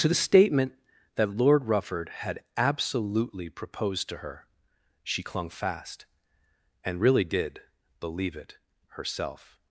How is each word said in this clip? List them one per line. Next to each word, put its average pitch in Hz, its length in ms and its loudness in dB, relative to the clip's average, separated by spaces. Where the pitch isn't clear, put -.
To 156 60 2
the 160 80 2
statement 156 640 6
that 104 240 0
Lord 139 280 4
Rufford 95 440 -2
had 92 300 -8
absolutely 113 920 -2
proposed 95 600 -6
to 85 160 -10
her 69 220 -12
she - 180 -6
clung 87 300 -6
fast, - 560 -8
and 90 160 -4
really 117 240 4
did 82 380 -4
believe 85 360 -6
it 73 220 -16
herself. - 600 -10